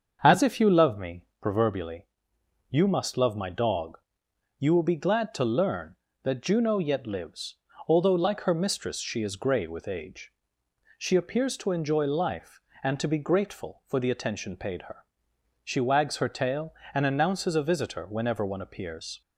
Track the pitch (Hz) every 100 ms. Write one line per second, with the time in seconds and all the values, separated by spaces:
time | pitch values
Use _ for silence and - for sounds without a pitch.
0 | _ _ 143 185 262 - 220 165 156 101
1 | 87 87 _ _ 107 101 113 95 82 85
2 | _ _ _ _ _ _ _ 131 196 156
3 | - - 123 104 92 90 117 90 82 -
4 | _ _ _ _ _ _ 139 175 165 165
5 | 165 220 220 - 120 123 190 95 80 -
6 | _ _ 131 131 - 220 226 208 147 135
7 | 113 98 80 - - - _ - - 165
8 | 190 180 180 208 - 165 202 - - -
9 | - 117 104 98 135 131 82 82 101 90
10 | 87 - - _ _ _ _ _ _ _
11 | - 185 170 233 262 - 202 175 151 151
12 | 143 151 175 87 - - _ - 135 139
13 | 156 151 143 185 196 - 80 - _ 135
14 | 123 120 120 104 98 90 107 87 - -
15 | _ _ _ _ _ _ - 143 123 139
16 | 151 - 123 - 127 139 160 - - -
17 | 143 139 165 196 185 160 143 170 113 -
18 | 90 107 120 113 101 95 92 - 90 82
19 | - - _